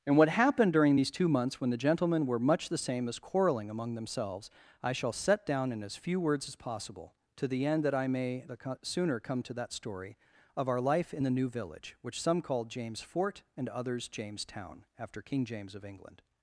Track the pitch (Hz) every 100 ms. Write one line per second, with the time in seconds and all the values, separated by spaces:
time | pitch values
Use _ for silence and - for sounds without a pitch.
0 | - 143 156 185 254 277 208 156 147 139
1 | 135 - 180 135 123 - 127 120 143 165
2 | 175 165 135 120 127 170 - 165 - 123
3 | 120 - - 190 185 123 104 110 117 117
4 | 113 - 101 95 - - - _ 123 127
5 | 123 - - 208 - 139 131 110 104 -
6 | - 185 160 143 - - 127 110 - 92
7 | 80 _ _ - 131 127 139 156 147 135
8 | 131 131 127 127 - 123 131 131 - -
9 | 180 117 - 127 - 120 117 - 120 95
10 | 95 - _ _ _ - 131 123 127 165
11 | 170 160 135 127 131 120 90 - - -
12 | 123 - 165 170 - 127 113 127 113 110
13 | - 170 196 - _ - 123 113 123 123
14 | - - 107 104 - 110 87 73 _ -
15 | 110 107 - 139 117 110 98 101 101 92
16 | 85 - _ _